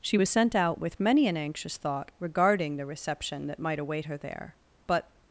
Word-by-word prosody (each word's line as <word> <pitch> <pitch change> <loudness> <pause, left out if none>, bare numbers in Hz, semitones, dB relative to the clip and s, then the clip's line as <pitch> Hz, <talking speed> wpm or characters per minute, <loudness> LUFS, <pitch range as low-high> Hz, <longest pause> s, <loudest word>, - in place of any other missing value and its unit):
She 215 - +2
was 190 -2 +5
sent 225 +3 +4
out 170 -5 +3
with 170 - -5
many 255 +8 +6
an 175 -5 0
anxious 150 0 -5
thought 140 -2 -5
regarding 175 -2 +3
the 140 - -6
reception 145 0 -6
that 145 - -8
might 160 -1 -2
await 155 +1 -4
her 150 -2 -7
there. - - -11 0.3
But - - 0
160 Hz, 205 wpm, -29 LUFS, 145-190 Hz, 0.3 s, many